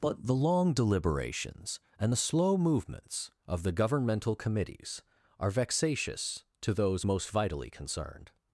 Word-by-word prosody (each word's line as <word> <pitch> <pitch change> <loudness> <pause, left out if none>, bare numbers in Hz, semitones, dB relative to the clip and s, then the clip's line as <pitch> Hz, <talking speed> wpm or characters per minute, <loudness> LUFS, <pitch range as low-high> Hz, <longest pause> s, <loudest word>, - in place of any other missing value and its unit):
But 150 - -2
the 130 - +3
long 175 +5 +4
deliberations 90 - 0 0.2
and 110 +3 +2
the 125 - +2
slow 180 - +4
movements 165 -7 -1 0.2
of 90 -2 -3
the 95 - 0
governmental 110 - +1
committees 105 -4 -4 0.4
are 95 +2 0
vexatious 130 +6 0 0.2
to 110 - 0
those 100 -2 +1
most 95 -3 0
vitally 100 -9 -1
concerned. - - -8
110 Hz, 135 wpm, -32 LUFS, 95-145 Hz, 0.4 s, long